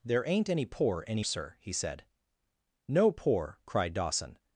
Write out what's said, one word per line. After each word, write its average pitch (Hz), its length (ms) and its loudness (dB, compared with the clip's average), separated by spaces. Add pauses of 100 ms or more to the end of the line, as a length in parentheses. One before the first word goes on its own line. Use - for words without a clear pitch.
"There 120 240 2
ain't 202 220 0
any 165 160 0
poor 95 420 0
any 110 180 -2
sir," - 360 -6
he 95 140 -10
said. 73 320 -6 (840)
"No 190 220 6
poor?" 92 560 0
cried 87 260 0
Dawson. 82 460 -4 (160)